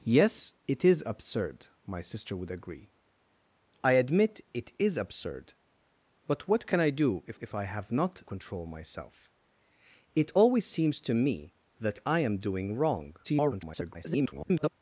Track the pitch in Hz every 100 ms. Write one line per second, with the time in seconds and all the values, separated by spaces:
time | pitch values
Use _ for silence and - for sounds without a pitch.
0 | 113 123 214 - - _ - 139 180 165
1 | 135 110 - 117 85 62 - _ - 90
2 | - 107 - 95 90 92 90 76 - _
3 | _ _ _ _ _ _ _ _ 131 131
4 | 127 175 214 - _ 123 - - 208 160
5 | 95 - 85 67 - _ _ _ _ _
6 | _ _ - 147 - 220 - 180 156 139
7 | 143 113 - - 120 104 98 104 98 120
8 | 180 - - 95 - 95 82 80 82 -
9 | 60 _ _ _ _ _ _ _ _ _
10 | _ 156 151 185 233 247 - - 160 143
11 | - 117 135 85 73 _ _ _ 110 -
12 | - 170 131 101 101 95 98 110 156 101
13 | 73 80 - 147 147 101 82 85 85 85
14 | 160 147 135 135 - 180 156 _